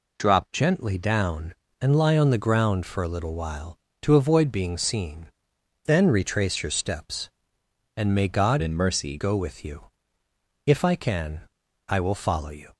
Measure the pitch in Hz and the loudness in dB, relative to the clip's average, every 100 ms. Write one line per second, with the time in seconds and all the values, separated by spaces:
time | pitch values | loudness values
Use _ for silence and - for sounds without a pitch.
0 | _ _ 104 95 - - 170 185 113 92 | _ _ 2 2 2 0 0 0 -2 -2
1 | 98 110 92 80 80 - _ _ 131 147 | 0 0 0 -4 -8 -14 _ _ 2 4
2 | 156 156 143 117 113 113 110 95 85 - | 4 4 4 2 2 2 2 0 -2 -4
3 | 87 85 80 82 80 76 80 - _ _ | -4 -4 -6 -6 -6 -8 -12 -16 _ _
4 | - 147 135 160 151 95 90 87 - 113 | 4 4 6 2 2 -2 -4 -4 -4 -4
5 | 85 78 82 _ _ _ _ _ - 156 | -6 -10 -18 _ _ _ _ _ 2 4
6 | 196 104 90 - 95 - 78 - - 82 | 4 4 0 -2 -2 -2 -4 -6 -6 -8
7 | - - - _ _ _ _ _ _ - | -8 -12 -12 _ _ _ _ _ _ -4
8 | 104 98 98 101 104 143 80 80 92 - | 0 2 2 2 2 2 0 0 0 0
9 | 71 73 101 104 87 - 76 73 - _ | -6 -4 -2 -2 -4 -8 -12 -14 -18 _
10 | _ _ _ _ _ _ - 143 180 175 | _ _ _ _ _ _ 0 2 2 0
11 | - 92 78 78 - _ _ _ - 98 | -2 -4 -6 -10 -14 _ _ _ -4 -2
12 | 90 101 - 82 76 76 - | 0 -2 -2 -2 -4 -14 -18